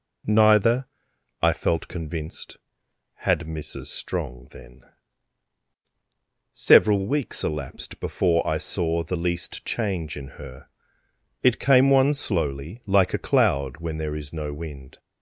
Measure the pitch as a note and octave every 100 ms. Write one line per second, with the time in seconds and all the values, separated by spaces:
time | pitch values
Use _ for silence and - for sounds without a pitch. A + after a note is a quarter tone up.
0 | _ _ - G#2+ G#2+ G#2+ A2+ B2 - _
1 | _ _ _ _ E2 D#2+ - E2+ - F2
2 | D#2 E2 D2+ - - - _ _ _ _
3 | _ _ - E2+ D#2 D#2 - C2+ B1 -
4 | - F2+ C#2+ B1 B1+ C2+ B1 B1+ - _
5 | _ _ _ _ _ _ _ _ _ _
6 | _ _ _ _ _ - - B2+ F#2 G2+
7 | G2 D3 B2 - F2 D2+ C2 - - -
8 | F2+ - F#2 E2 E2 D#2+ - - E2 E2
9 | E2 E2+ F2 F2 - - - - G#2+ F#2
10 | D#2+ - C2 - C#2+ C2 - _ _ _
11 | _ _ _ _ C3 - - C3 C3+ C3+
12 | C#3 D3 - F2+ D2+ C#2 C#2 A2+ - G2
13 | F#2 G2+ - C3+ A2 C#2+ C#2 C#2+ E2 D#2
14 | D#2 D2+ C#2+ D#2+ D2 D2 D#2+ C#2 C2+ -
15 | _ _